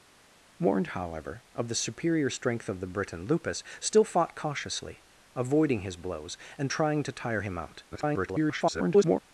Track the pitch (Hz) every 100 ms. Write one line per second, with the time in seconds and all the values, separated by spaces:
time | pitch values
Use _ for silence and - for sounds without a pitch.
0 | _ - - - - - 175 196 180 92
1 | 87 80 76 117 - - 120 113 - -
2 | 170 160 131 - 127 117 - 95 92 92
3 | 95 85 92 165 - 87 - - - 214
4 | 214 180 165 - 156 139 - - 82 -
5 | - - - - 127 151 156 117 95 85
6 | 90 80 85 - - - 139 - 151 151
7 | 139 - 120 107 101 87 78 - - 104
8 | 151 147 92 - 156 - 170 - 180 202
9 | 175 180 -